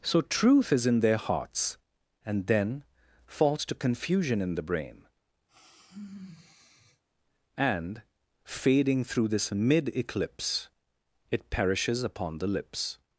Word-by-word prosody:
So 170 - +3
truth 250 - +5
is 125 -3 +2
in 120 -2 +4
their 110 -1 +4
hearts, 110 - -2 0.5
and 105 -3 -3
then 115 +5 +1 0.4
Falls 150 - +1
to - - -5
confusion 130 - 0
in 90 -2 -3
the 90 - -3
brain, 80 - -6 2.5
And, 95 +7 -1 0.4
fading 135 -1 +2
through 115 -4 0
this 105 -1 0
mid 125 +11 +3
eclipse, 125 -1 -3 0.6
It - - -4
perishes 95 +6 0
upon 90 -8 -6
the 95 - -3
lips. 100 - -4
120 Hz, 115 wpm, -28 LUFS, 100-135 Hz, 2.5 s, truth